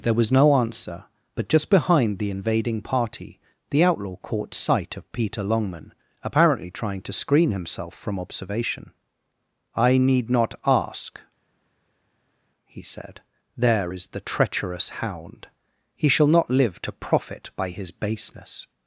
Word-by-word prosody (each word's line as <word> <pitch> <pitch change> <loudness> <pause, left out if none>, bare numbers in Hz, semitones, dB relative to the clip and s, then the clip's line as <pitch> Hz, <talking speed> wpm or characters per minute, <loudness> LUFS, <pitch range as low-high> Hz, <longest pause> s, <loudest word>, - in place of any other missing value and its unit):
There 115 - +1
was 115 0 +3
no 140 +2 +7
answer, 120 -3 -1 0.3
but - - -5
just 155 -1 +4
behind 150 - +3
the 105 -1 -2
invading 110 +3 -2
party 120 -1 -3 0.3
the 150 +5 +4
outlaw 100 - 0
caught 105 +3 -6
sight - - +2
of - - -14
Peter 110 -3 -3
Longman, 100 -6 -3 0.3
apparently 90 - +3
trying 100 -1 -5
to - - -7
screen 150 +1 +3
himself 90 -4 -3
from 100 -2 -6
observation. 100 +5 -3 0.8
"I 125 +2 +4
need 130 -2 +3
not 120 -2 +1
ask," - - +1 1.5
he - - -15
said. - - -7 0.4
"There 110 -7 +1
is 90 -1 -6
the - - -9
treacherous 90 -1 0
hound. - - -8 0.5
He 150 - +1
shall 145 +2 +6
not 165 -5 +4
live 130 -8 +2
to - - -5
profit - - -3
by 95 -1 -3
his 95 -1 -7
baseness." 105 +5 -3
115 Hz, 140 wpm, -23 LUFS, 100-130 Hz, 1.5 s, no